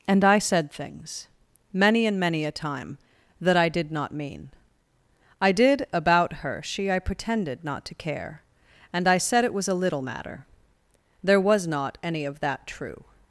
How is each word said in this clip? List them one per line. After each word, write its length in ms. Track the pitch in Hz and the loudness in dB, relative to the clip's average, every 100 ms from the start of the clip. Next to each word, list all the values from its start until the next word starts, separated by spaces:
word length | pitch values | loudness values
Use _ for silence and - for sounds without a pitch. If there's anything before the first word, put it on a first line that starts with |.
| - | 2
And 160 | 196 | 4
I 160 | 196 208 | 6 4
said 320 | - 175 147 | 4 0 0
things, 560 | - 143 147 160 - - _ _ _ _ | -10 -12 -12 -14 -14 -16 _ _ _ _
many 340 | 185 208 226 | 2 4 4
and 140 | 220 196 | 2 0
many 260 | 175 160 | 0 0
a 60 | 151 | -4
time, 460 | - 156 135 78 143 _ _ _ _ | -4 -6 -6 -10 -14 _ _ _ _
that 180 | 175 175 | 2 4
I 120 | 170 | 4
did 220 | 170 156 | 0 -4
not 220 | 156 139 | -6 -6
mean. 380 | 151 143 73 139 _ _ _ _ _ _ _ _ _ | -6 -10 -12 -18 _ _ _ _ _ _ _ _ _
I 120 | 196 | 2
did 360 | 190 254 277 - | 6 4 4 0
about 420 | 175 160 175 175 160 | 0 4 4 2 -4
her; 240 | 143 113 | -8 -8
she 280 | - - 196 | -8 -6 -2
I 80 | 185 | -2
pretended 640 | - 190 - 226 165 123 | -2 -6 -2 -2 -2 -6
not 220 | 156 135 | -6 -8
to 100 | - | -10
care, 480 | - 160 143 85 151 _ _ _ _ - | -10 -8 -6 -10 -14 _ _ _ _ -8
and 140 | 180 180 | 0 2
I 100 | 180 | 2
said 260 | - 240 | 2 2
it 100 | 226 | 2
was 140 | 202 196 | -2 -2
a 60 | |
little 280 | 180 185 151 | -2 -2 -2
matter. 440 | 127 - - - - _ _ _ _ _ _ _ | -6 -10 -12 -16 -20 _ _ _ _ _ _ _
There 160 | 180 196 | 2 4
was 280 | 190 208 170 | 6 2 2
not 300 | 147 135 - | -4 -4 -6
any 220 | 170 160 | -6 -4
of 140 | 143 147 | -6 -4
that 280 | 147 135 - | -4 -4 -10
true." 380 | - 127 - - _ _ | -12 -12 -12 -20 _ _